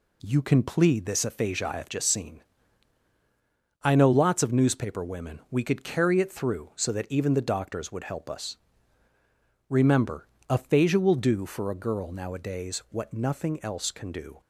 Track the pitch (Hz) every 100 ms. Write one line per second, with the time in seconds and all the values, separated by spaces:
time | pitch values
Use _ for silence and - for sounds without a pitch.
0 | _ _ 98 143 139 139 117 - 123 113
1 | 95 101 113 - 107 90 90 87 - 101
2 | - 107 80 78 _ _ _ _ _ _
3 | _ _ _ _ _ _ _ _ 143 139
4 | 139 127 170 175 127 123 127 - 110 95
5 | 87 90 82 78 _ 127 120 139 - -
6 | 175 180 190 - 131 90 76 - - 107
7 | 107 139 143 135 120 98 92 90 78 95
8 | - 87 - 73 - - _ _ _ _
9 | _ _ _ _ _ _ _ 131 135 139
10 | 113 76 _ _ - 127 - 147 170 190
11 | 190 156 123 107 95 - 101 92 113 107
12 | 87 92 92 92 95 92 92 - _ 110
13 | 107 113 123 143 165 156 110 90 - -
14 | 98 87 71 -